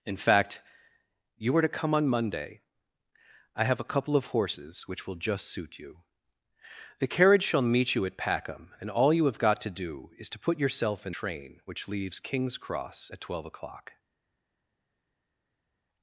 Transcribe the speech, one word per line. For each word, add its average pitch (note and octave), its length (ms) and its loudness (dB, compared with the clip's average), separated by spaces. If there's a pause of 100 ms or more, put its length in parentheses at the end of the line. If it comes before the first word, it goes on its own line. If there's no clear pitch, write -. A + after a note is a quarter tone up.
In G2 120 -4
fact, - 440 4 (760)
you A#2 200 0
are E3 40 6
to D#3 80 2
come D#3 240 -2
on D3+ 140 2
Monday. G#2 540 -2 (920)
I A2 100 2
have B2 140 2
a - 100 -8
couple D3 260 0
of C3+ 120 2
horses F2+ 600 -4
which - 180 -8
will F#2+ 100 -6
just F#2 300 -2
suit - 320 -8
you; D#2 280 -16 (920)
the - 80 0
carriage F#3+ 380 6
shall - 180 2
meet B2 320 4
you G#2+ 120 2
at F#2 120 -6
Packham, E2+ 520 -4 (100)
and G#2 100 -8
all B2 240 4
you E3 120 4
have C3 120 2
got G#2+ 240 4
to - 80 -4
do E2+ 480 -8
is - 140 -10
to - 80 -12
put E3+ 200 -2
yourself A#2 460 0
in F2+ 80 -6
train D2 500 -8
which - 240 -10
leaves G2 320 -4
King's C3 380 -4
Cross - 560 -8
at - 80 -14
twelve E2 240 -6
o'clock." - 480 -14 (2000)